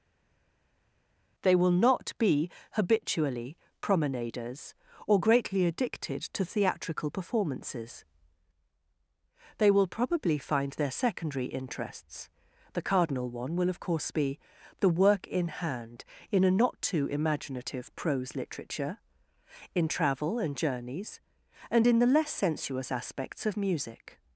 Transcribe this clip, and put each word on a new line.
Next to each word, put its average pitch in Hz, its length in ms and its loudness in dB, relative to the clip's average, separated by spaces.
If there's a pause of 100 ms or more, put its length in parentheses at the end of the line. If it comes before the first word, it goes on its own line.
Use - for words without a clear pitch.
(1400)
They 185 140 4
will 180 160 6
not 220 460 2
be 165 320 2 (240)
habitually 151 840 0 (220)
promenaders, 127 920 -2 (320)
or 202 140 4
greatly 196 460 2
addicted - 560 -2
to - 220 -6
theatrical 170 680 -2
performances; 151 960 -4 (1500)
they 208 120 6
will 196 180 6
probably 226 500 0
find 139 360 0
their 143 180 0
secondary 139 560 -2
interests - 840 -8 (420)
the 170 100 -4
cardinal 147 480 0
one 123 260 -4
will 180 140 0
of 175 100 -6
course 165 300 -4
be 139 320 -2 (400)
the 190 100 4
work 190 380 2
in 180 200 -2
hand 120 560 -6 (280)
in 190 120 4
a 185 80 6
not 208 300 2
too 147 240 0
imaginative 143 880 -4
prose 131 400 -2
literature, - 640 -6 (760)
in 165 120 2
travel 156 520 0
and 147 180 -2
journeys 127 640 -4 (500)
and 233 180 4
in 233 140 6
the 240 80 4
less 302 240 4
sensuous 143 580 -2
aspects - 560 -6
of 214 120 0
music. 180 640 -4 (140)